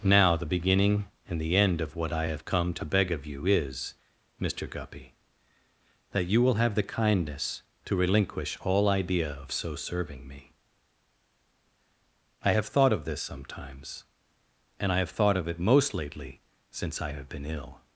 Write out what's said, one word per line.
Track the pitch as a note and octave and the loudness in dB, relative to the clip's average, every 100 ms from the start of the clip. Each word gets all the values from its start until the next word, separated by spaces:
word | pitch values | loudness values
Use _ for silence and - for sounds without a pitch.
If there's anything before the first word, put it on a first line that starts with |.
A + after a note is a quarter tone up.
Now, | G2 G2+ F#2 | 6 6 6
the | E2+ D#2+ | 2 0
beginning | F#2 F2+ F#2+ G2+ G#2 G2+ _ - | 0 2 2 4 2 -2 _ -8
and | E2 | -4
the | D#2+ | 0
end | F2+ G2+ E2+ | 2 2 2
of | D#2 | -4
what | E2+ D#2+ | -4 -4
I | D#2+ | -2
have | D#2+ D2+ - | -2 -4 -2
come | F#2 F2 | 0 0
to | E2 D2+ | -2 -2
beg | F#2+ F#2+ | 0 0
of | D#2+ C#2+ | -2 -4
you | C#2 E2+ | -4 2
is, | F#2+ C#2+ C2 - - _ _ _ _ | 2 0 -8 -12 -14 _ _ _ _
Mister | F2 - D2+ | -4 -4 -8
Guppy, | D#2 C#2+ - C2 _ _ _ _ _ _ _ _ _ _ | -8 -10 -12 -16 _ _ _ _ _ _ _ _ _ _
that | G2 F2+ | -4 2
you | A2 | 2
will | B2 | 4
have | G#2+ A#2 | 2 2
the | G#2+ | 0
kindness | - - A2 G2+ D#2 C#2+ - - _ _ | -2 0 4 4 2 -4 -8 -10 _ _
to | - F#2 | -2 0
relinquish | F2+ G#2 F#2+ - D2 - | 4 4 2 -4 -6 -4
all | F#2+ G2 G2+ | 0 2 4
idea | G2 F2+ F2+ D#2 | 2 0 0 0
of | C#2+ C#2 | -6 -8
so | - E2 D2 | -6 -6 -6
serving | - F2 D#2 C2+ C2 | -4 -4 -4 -8 -12
me. | C#2 - _ _ _ _ _ _ _ _ _ _ _ _ _ _ _ _ _ _ _ | -16 -18 _ _ _ _ _ _ _ _ _ _ _ _ _ _ _ _ _ _ _
I | G2+ | 2
have | F#2 G2 | 2 2
thought | C#3 C3+ | 4 4
of | G2+ | 2
this | D2+ D2 | -2 -6
sometimes, | - C#2 C#2 - C#2 C2+ C2+ - _ _ _ _ _ _ _ _ | -8 -10 -10 -10 -10 -12 -14 -16 _ _ _ _ _ _ _ _
and | G2 | 0
I | F#2 | 2
have | F2+ | 0
thought | - G#2 F#2 | 2 4 4
of | E2 | 0
it | E2 | -2
most | F#2+ C#3 - | 4 4 4
lately | F2+ D2 D#2 C2+ - _ _ _ | -4 -6 -8 -12 -14 _ _ _
since | - E2+ - | -6 -6 -4
I | D2+ | -6
have | C#2+ C#2 | -6 -8
been | C#2+ C#2+ | -8 -6
ill. | D#2 C#2 C#2 _ | -6 -8 -16 _